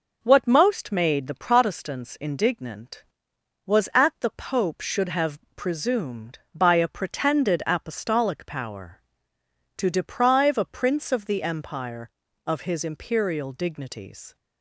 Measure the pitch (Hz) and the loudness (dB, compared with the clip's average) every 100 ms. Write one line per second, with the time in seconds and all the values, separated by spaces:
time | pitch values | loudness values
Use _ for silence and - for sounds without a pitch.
0 | _ _ 226 269 - 254 392 392 - 196 | _ _ 6 6 8 6 6 2 -6 -2
1 | 170 143 131 - - 240 240 - - 131 | 0 0 -2 -10 2 4 4 -4 -8 -8
2 | 120 - 151 139 226 240 123 104 120 - | -10 -8 -6 0 0 0 -10 -10 -14 -20
3 | _ _ _ _ _ _ - 208 196 - | _ _ _ _ _ _ 0 2 4 2
4 | 311 _ 220 - - 254 185 - - - | 2 _ -6 -6 -4 0 0 -4 -6 -2
5 | - 160 160 143 _ - 185 160 226 247 | -2 0 -2 -4 _ -8 -6 -2 -2 -2
6 | 143 117 110 - _ 156 180 170 165 - | -2 -8 -12 -18 _ 4 4 6 2 -2
7 | 185 - 285 302 226 175 - - - - | -8 -2 2 2 2 2 0 -4 -4 -8
8 | - 226 220 147 - 143 113 101 87 87 | -2 0 0 -4 -8 -8 -6 -8 -14 -18
9 | _ _ _ _ _ _ _ - 185 180 | _ _ _ _ _ _ _ -4 -2 -2
10 | - - 247 262 285 262 185 - 254 294 | -6 2 4 4 2 2 -4 -2 -2 -2
11 | - 240 202 208 160 160 - 143 123 117 | -2 -4 -2 -4 -2 -6 -6 -8 -6 -8
12 | 117 _ _ _ - 160 170 165 160 151 | -12 _ _ _ -6 -4 -4 -4 -4 -8
13 | - 233 196 156 135 131 175 147 131 - | -4 -2 0 -4 -6 -4 -6 -4 -10 -10
14 | 98 101 - _ _ _ | -14 -16 -20 _ _ _